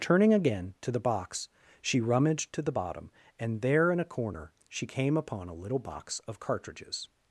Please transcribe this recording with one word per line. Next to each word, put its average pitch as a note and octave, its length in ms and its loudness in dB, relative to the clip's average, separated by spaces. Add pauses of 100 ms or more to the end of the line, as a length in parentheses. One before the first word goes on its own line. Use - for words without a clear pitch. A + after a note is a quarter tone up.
Turning G#3 320 6
again G#2+ 480 2
to - 100 -2
the A#2+ 80 0
box G#2 480 -2 (320)
she - 220 0
rummaged C3 500 2
to D#3+ 120 -6
the D3 80 0
bottom E2+ 400 -6 (280)
and A2+ 220 -2
there D3+ 300 4
in F3 80 0
a E3+ 60 -2
corner F#2+ 460 -6 (160)
she - 200 -8
came C3+ 280 0
upon A2 320 -4
a F2 60 -10
little G2+ 260 -4
box D#2 480 -10
of G#2+ 120 -12
cartridges. - 680 -8 (220)